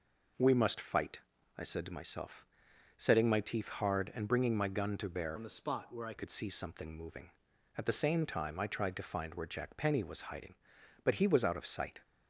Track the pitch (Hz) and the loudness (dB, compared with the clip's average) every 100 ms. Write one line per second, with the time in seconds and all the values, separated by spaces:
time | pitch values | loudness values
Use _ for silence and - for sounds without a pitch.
0 | _ _ _ - 131 123 107 - - 82 | _ _ _ 4 6 6 4 2 0 0
1 | 78 - _ _ _ - 85 90 87 82 | 0 -10 _ _ _ -10 -4 -4 -4 -6
2 | - - - - _ _ _ - _ _ | -6 -6 -8 -12 _ _ _ -20 _ _
3 | - 110 117 107 - 113 - - 104 98 | 6 6 6 4 0 -6 -8 -2 0 0
4 | 95 - 104 123 123 110 98 98 101 101 | -2 -4 2 2 4 2 0 0 -2 -2
5 | 101 87 80 90 113 - - 123 - 117 | -4 -4 -4 -6 -6 -6 -4 -6 -6 -8
6 | 113 107 90 - 104 - 87 - 80 80 | -8 -8 -4 -2 -2 -2 -4 -8 -10 -8
7 | 82 67 - _ _ _ _ - - - | -10 -12 -16 _ _ _ _ -4 2 4
8 | 151 165 156 - 76 80 104 - 98 90 | 4 2 0 -2 -4 -2 -4 0 -2 -2
9 | - 87 80 85 82 - 73 - 151 147 | -6 -4 -4 -6 -6 -6 -8 -2 0 0
10 | 82 - - 76 - - _ - - _ | -2 -6 -6 -10 -12 -20 _ -20 -20 _
11 | - 113 196 143 107 80 - - 73 - | 0 4 6 6 4 0 -4 -4 -4 -8
12 | _ _ | _ _